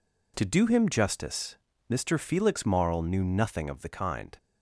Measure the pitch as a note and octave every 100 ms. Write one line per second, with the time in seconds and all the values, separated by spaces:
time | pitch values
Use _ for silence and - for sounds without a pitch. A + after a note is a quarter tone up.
0 | _ _ _ - G2+ E3+ A3+ A#3 G#3+ A#2
1 | G2+ - - - - - _ _ _ B2+
2 | - D#3+ - E3+ G#3+ - A2 F2+ E2+ E2+
3 | E2 F#2+ F#2 F#2+ A2 - D2 C#2 - -
4 | F#2+ C2 G1+ - _ _